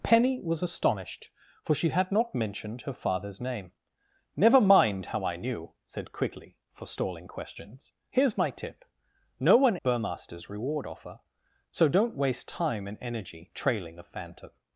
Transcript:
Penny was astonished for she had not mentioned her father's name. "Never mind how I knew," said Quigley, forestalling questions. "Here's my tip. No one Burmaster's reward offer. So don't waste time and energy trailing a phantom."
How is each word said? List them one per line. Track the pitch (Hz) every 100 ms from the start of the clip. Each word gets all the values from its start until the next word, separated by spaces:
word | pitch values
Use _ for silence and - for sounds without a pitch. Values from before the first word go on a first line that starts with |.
Penny | - 233 254 262
was | 165 160
astonished | 175 - 147 104 92 - - _ _ _
for | -
she | 151 160
had | 143 185
not | 202 233
mentioned | 123 107 98 104 120
her | -
father's | 123 107 92 101 95
name. | 123 117 90 _ _ _ _ _ _
"Never | - 214 254
mind | 196 196 120 95 90
how | 110
I | 95
knew," | 85 117 98 82 _
said | - - 92
Quigley, | - - - 82 _ _
forestalling | - - - 101 85 87
questions. | - 82 - - 135 - _ _
"Here's | - 277 208
my | 156
tip. | - 85 - _ _ _ _ _ _
No | 139 233
one | 269 180
Burmaster's | 131 120 101 85 - 87 -
reward | 104 127 151 95
offer. | 80 90 - _ _ _ _ _
So | - 151
don't | 175 233 139
waste | 139 123 -
time | - 165 110 98
and | 107
energy | 123 120 98 82 85
trailing | - 139 113 85 82
a |
phantom." | - 98 85 - - _ _